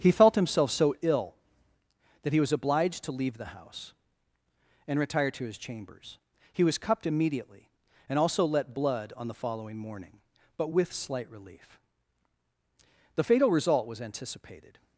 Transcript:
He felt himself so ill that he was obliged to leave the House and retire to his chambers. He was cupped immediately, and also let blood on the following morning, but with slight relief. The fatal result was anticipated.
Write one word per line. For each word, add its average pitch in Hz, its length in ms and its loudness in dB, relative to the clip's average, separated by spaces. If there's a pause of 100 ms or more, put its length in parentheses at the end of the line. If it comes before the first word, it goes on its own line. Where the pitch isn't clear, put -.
He 180 100 8
felt 220 220 8
himself 165 380 2
so 147 320 2
ill 131 320 0 (880)
that 139 100 -2
he 156 60 4
was 147 120 2
obliged 151 520 0
to - 80 -6
leave 131 260 -4
the 113 80 -12
House - 480 -16 (920)
and 143 120 0
retire 143 300 0
to 135 140 -8
his 110 160 -10
chambers. 104 580 -14 (340)
He 180 120 0
was 165 160 2
cupped - 260 -2
immediately, 151 640 -2 (400)
and 139 80 0
also 165 260 2
let 147 300 0
blood 123 420 -2
on 120 120 -6
the 117 80 -6
following 110 420 -6
morning, 107 440 -12 (360)
but 156 140 -2
with 175 220 0
slight 127 360 -6
relief. 98 520 -20 (1400)
The 156 80 0
fatal 254 260 4
result 147 360 2
was 113 140 -10
anticipated. 104 760 -14 (180)